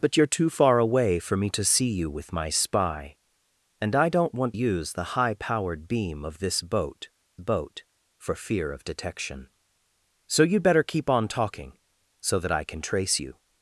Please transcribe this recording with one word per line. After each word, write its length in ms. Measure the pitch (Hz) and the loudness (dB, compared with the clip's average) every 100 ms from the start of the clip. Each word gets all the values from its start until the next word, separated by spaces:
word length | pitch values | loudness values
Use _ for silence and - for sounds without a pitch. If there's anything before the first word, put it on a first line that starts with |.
But 160 | 147 - | 2 4
you're 100 | 151 | 4
too 220 | - 165 | 4 0
far 300 | - 139 120 | 6 6 6
away 400 | 113 127 113 87 | 4 4 4 2
for 180 | - 98 | 0 0
me 140 | 101 | 0
to 120 | - | 0
see 280 | 98 - 127 | 2 2 2
you 180 | 95 80 | -2 -4
with 240 | 73 - | -6 -6
my 160 | 85 78 | -6 -2
spy, 680 | - - 107 90 76 71 _ _ _ _ _ _ _ | -2 0 0 0 -2 -10 _ _ _ _ _ _ _
and 160 | 107 | 0
I 140 | 135 165 | 2 2
don't 240 | 175 170 | 2 0
want 220 | 120 127 | 0 -2
use 420 | 107 123 90 78 | 0 0 0 -2
the 220 | - 87 | -6 -4
high 200 | 127 123 | 0 0
powered 520 | 107 - 113 92 80 80 | -2 -4 -2 -2 -6 -4
beam 380 | 117 95 73 | -2 -2 -6
of 140 | 76 80 | -10 -6
this 220 | 92 - | -4 -4
boat 480 | 87 107 73 - - _ _ - | -2 -2 -2 -8 -18 _ _ -10
boat 460 | 90 101 73 - _ _ _ _ | -2 -2 -2 -14 _ _ _ _
for 180 | - | -8
fear 380 | 82 - 104 76 | -8 -2 -2 -2
of 100 | 71 | -6
detection; 640 | - 78 90 - - 71 65 _ _ _ _ _ _ _ _ | -10 -8 -8 -8 -10 -10 -14 _ _ _ _ _ _ _ _
so 160 | - | 4
you'd 240 | 165 208 180 | 4 4 4
better 160 | 165 | 4
keep 260 | 147 160 143 | 2 -2 2
on 200 | 127 107 | 2 2
talking, 480 | - 107 - 69 - _ _ _ _ | -2 -4 -4 -16 -18 _ _ _ _
so 200 | - 98 | -2 -2
that 120 | 82 | 0
I 140 | 78 | -2
can 160 | 78 82 | -4 -10
trace 400 | - 98 95 - | -4 -2 0 -4
you." 160 | 65 - _ _ | -4 -14 _ _